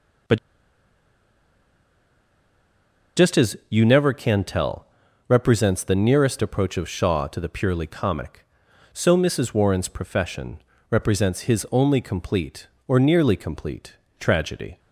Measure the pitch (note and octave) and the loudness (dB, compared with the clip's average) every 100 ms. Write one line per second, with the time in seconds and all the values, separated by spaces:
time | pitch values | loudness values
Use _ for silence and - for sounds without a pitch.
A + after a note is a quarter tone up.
0 | _ _ _ A2+ _ _ _ _ _ _ | _ _ _ -2 _ _ _ _ _ _
1 | _ _ _ _ _ _ _ _ _ _ | _ _ _ _ _ _ _ _ _ _
2 | _ _ _ _ _ _ _ _ _ _ | _ _ _ _ _ _ _ _ _ _
3 | _ - F3 - A2+ - _ A2 A2+ C#3 | _ 2 4 4 2 -2 _ 2 6 6
4 | C#3+ - - G2+ F#2 F#2 C2+ G1+ _ _ | 4 -2 0 0 0 -4 -4 -6 _ _
5 | _ _ _ B2 - A2+ G#2 F#2 - F#2+ | _ _ _ 2 4 2 2 0 -2 0
6 | A2 C#3+ C3+ - G#2+ - F#2+ - D#2+ - | 2 2 2 -2 -6 -2 -4 -4 -8 -2
7 | F#2+ D#2 C#2+ - E2 - G2 F2 D#2+ - | 0 0 -4 -8 -10 -4 -4 -2 -6 -6
8 | G2+ D#2+ B1 _ _ _ _ _ _ - | -4 -4 -8 _ _ _ _ _ _ -2
9 | - F3+ F3+ - A#2+ G#2+ G2+ F#2+ - - | 2 2 2 -2 -2 0 2 0 -4 -10
10 | - G#2 F2 - B1 - _ _ _ A2 | -6 -4 -4 -8 -12 -14 _ _ _ -2
11 | - G2+ G2 F2+ - A2+ - B2 C#3 C3+ | 0 0 0 -2 -2 -2 0 0 2 0
12 | - F#2+ - G2+ C#2 - - _ - B2+ | -2 -8 -2 -4 -4 -12 -20 _ 0 2
13 | C#3 E3+ C#3+ F#2+ - D2+ D#2 B1 - _ | 4 4 2 0 -2 -8 -8 -10 -14 _
14 | _ _ - F2 D2+ - G#1+ F2+ _ | _ _ 0 0 -2 -10 -14 -14 _